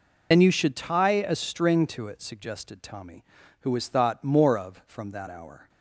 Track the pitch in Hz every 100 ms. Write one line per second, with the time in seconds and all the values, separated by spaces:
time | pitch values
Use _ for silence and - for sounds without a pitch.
0 | _ _ _ 170 185 - 160 131 - 170
1 | 190 208 196 160 - - 170 165 160 -
2 | 104 101 - 110 110 104 - 101 - 104
3 | 90 87 _ _ _ _ 135 123 - 131
4 | 120 110 139 147 147 113 92 95 _ -
5 | 104 101 95 87 82 71 _ _